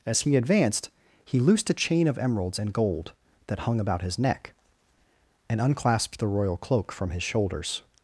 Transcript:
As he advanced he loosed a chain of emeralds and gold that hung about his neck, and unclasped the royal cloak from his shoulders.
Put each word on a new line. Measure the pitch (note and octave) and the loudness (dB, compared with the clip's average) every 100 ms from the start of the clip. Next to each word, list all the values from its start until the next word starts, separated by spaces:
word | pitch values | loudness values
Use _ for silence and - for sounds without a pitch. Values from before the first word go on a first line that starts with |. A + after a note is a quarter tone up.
As | - A2+ | -2 -2
he | D3 | 2
advanced | C#3 B2 G#3 B2 - - _ _ _ | 2 4 2 2 0 -8 _ _ _
he | - B2+ | -2 2
loosed | C3+ G#3+ - | 4 4 2
a | |
chain | - - E3+ D#3+ | -2 0 2 2
of | B2 | 0
emeralds | B2+ A2 F2+ F#2+ | -2 0 -2 -4
and | G#2 | -4
gold | G#2+ G#2+ D#2+ - _ _ _ - | 0 0 0 -6 _ _ _ -8
that | G2+ | -4
hung | - A2+ | -2 0
about | G#2 F2 | 0 -2
his | F2+ F2+ | -2 -2
neck, | C3 - - _ _ _ _ _ _ _ _ _ _ | 0 -2 -6 _ _ _ _ _ _ _ _ _ _
and | A2+ | 0
unclasped | B2+ C#3+ B2+ A2+ - - | 0 2 2 2 -2 -4
the | G#2 | -2
royal | G2+ G2 E2+ | 0 0 -2
cloak | - B2 - | 0 0 0
from | - F#2 | -6 -6
his | F2 | -4
shoulders. | - A2+ G2 D#2+ - - _ _ | -2 -2 -2 -4 -8 -10 _ _